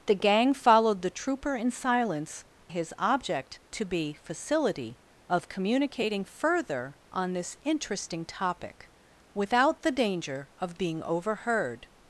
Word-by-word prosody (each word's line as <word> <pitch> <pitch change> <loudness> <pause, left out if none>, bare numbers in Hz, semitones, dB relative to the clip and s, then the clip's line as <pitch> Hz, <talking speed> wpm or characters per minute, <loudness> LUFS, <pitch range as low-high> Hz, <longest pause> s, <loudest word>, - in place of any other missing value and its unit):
The 215 - +6
gang 215 +7 +5
followed 225 -6 +6
the 185 - -1
trooper 270 +6 -3
in 250 0 0
silence, 235 - -1 0.2
his 165 -1 -5
object 265 +1 0
to 220 - -4
be 165 -5 -3
facility 170 - -2 0.3
of 175 -2 +1
communicating 215 -1 0
further 190 - -1
on 185 -1 -2
this 180 0 -5
interesting 205 - -3
topic, 180 -1 -6 0.4
without 245 +11 +3
the 320 - +3
danger 170 - -2
of 175 -2 -6
being 165 -4 -3
overheard. 205 - -2
200 Hz, 125 wpm, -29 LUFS, 170-250 Hz, 0.4 s, The